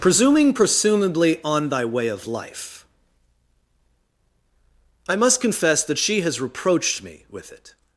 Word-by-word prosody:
Presuming 265 - +4
presumably 190 -8 +2
on 150 -1 -2
thy 130 -3 -3
way 115 0 -3
of 100 -4 -8
life?"" 115 -1 -11 2.2
I 175 - +1
must 250 +4 +3
confess 165 -9 +1
that 150 -1 -4
she 205 +6 +1
has 165 -8 -4
reproached 160 - -2
me 85 -5 -20
with - - -17
it." - - -24
165 Hz, 130 wpm, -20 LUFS, 135-210 Hz, 2.2 s, Presuming